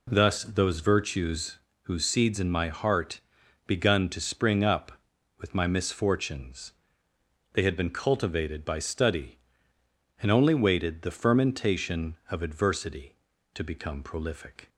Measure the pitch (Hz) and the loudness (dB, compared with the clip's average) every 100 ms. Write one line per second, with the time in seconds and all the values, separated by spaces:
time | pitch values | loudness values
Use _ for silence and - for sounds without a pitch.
0 | - 101 104 - - 104 95 80 90 104 | 2 4 4 4 -4 2 2 2 2 2
1 | 107 95 85 80 - - _ _ - 85 | 2 -4 -2 -4 -6 -12 _ _ -6 -4
2 | - 123 117 101 90 85 82 80 107 95 | 0 2 2 0 0 0 -2 -2 0 2
3 | 80 - _ _ _ _ - 95 104 101 | 0 -12 _ _ _ _ -4 2 4 4
4 | 92 - - - 113 104 104 87 - - | 2 -2 -8 -2 2 4 2 2 -2 -20
5 | _ _ _ _ - 95 87 90 - - | _ _ _ _ -8 -2 0 0 -4 -2
6 | 101 92 - 71 62 - - _ _ _ | -2 0 -4 -10 -14 -18 -20 _ _ _
7 | _ _ _ _ _ - 95 87 87 - | _ _ _ _ _ 2 2 2 -4 -2
8 | 139 135 101 82 78 76 78 80 - - | 0 0 0 -2 -4 -6 -6 -6 -6 0
9 | 120 85 65 _ _ _ _ _ _ _ | 2 0 -8 _ _ _ _ _ _ _
10 | _ _ 101 113 147 156 104 90 85 80 | _ _ 2 4 4 4 4 2 -2 -4
11 | 87 - 117 120 131 131 107 90 - 85 | -8 0 2 4 2 0 -2 -2 -4 -6
12 | 80 80 - 85 82 76 101 90 - 78 | -6 -10 -10 -6 -6 0 0 0 -8 -12
13 | 69 _ _ _ _ - 92 80 - 73 | -16 _ _ _ _ -10 -10 -8 -8 -10
14 | 73 82 80 80 - - - | -8 -8 -8 -10 -16 -20 -20